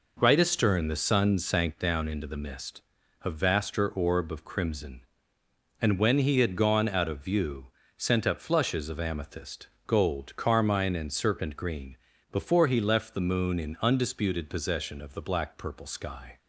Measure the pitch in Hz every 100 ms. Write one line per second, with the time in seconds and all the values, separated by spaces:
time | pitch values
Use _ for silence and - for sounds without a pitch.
0 | _ - 117 151 170 - 110 90 78 78
1 | - 104 101 98 - 90 85 - 90 82
2 | 78 76 73 71 71 67 - - _ _
3 | _ _ 95 78 92 101 - - 101 98
4 | 87 90 85 78 - - 85 73 73 65
5 | - _ _ _ _ _ _ _ 110 92
6 | 110 139 135 135 117 92 107 107 110 95
7 | 82 71 92 101 82 69 67 _ _ _
8 | - 117 98 85 - 165 - 82 76 78
9 | 82 78 73 78 - - - _ - 110
10 | 90 69 69 - 120 113 107 101 95 87
11 | 78 - 113 98 82 73 87 76 67 67
12 | _ _ _ 98 - 175 151 123 104 110
13 | - 98 90 92 90 87 76 80 113 131
14 | 123 - 101 85 78 85 85 80 - 73
15 | 71 - 78 90 76 - 80 - 71 -
16 | 73 65 - -